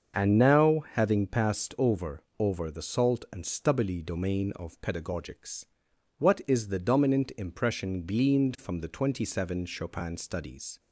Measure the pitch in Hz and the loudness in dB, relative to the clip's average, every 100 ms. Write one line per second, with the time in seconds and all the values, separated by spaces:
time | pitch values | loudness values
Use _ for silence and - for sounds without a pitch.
0 | _ 98 101 107 127 147 156 156 - - | _ 0 4 6 8 8 6 2 -2 0
1 | 107 107 98 120 107 101 - - 131 98 | 2 2 2 0 0 0 -6 0 0 2
2 | 87 71 _ _ 104 87 82 78 - - | -4 -8 _ _ -2 0 -6 -6 -6 0
3 | 123 120 - 90 85 - - 131 101 87 | 2 0 -6 -10 -8 -2 0 2 0 -2
4 | 80 85 95 98 98 - 82 - - 85 | -4 -2 0 0 -2 -4 -12 -8 -6 -6
5 | 80 87 - - - - - _ _ _ | -4 -6 -8 -16 -14 -14 -16 _ _ _
6 | _ _ 160 196 - 127 101 95 92 135 | _ _ 2 2 0 0 0 -2 2 2
7 | 139 135 131 - 92 - 120 - 98 92 | 4 2 -2 -6 -10 -2 -2 -2 -4 -4
8 | 85 110 135 139 135 120 - 87 80 - | -2 0 4 4 2 -2 -6 -6 -6 -2
9 | 139 131 107 - 90 90 87 - 85 - | -2 -2 -4 -2 -4 -4 -6 -8 -8 -6
10 | 85 82 - 87 73 64 - - _ | -6 -6 -6 -8 -8 -12 -14 -16 _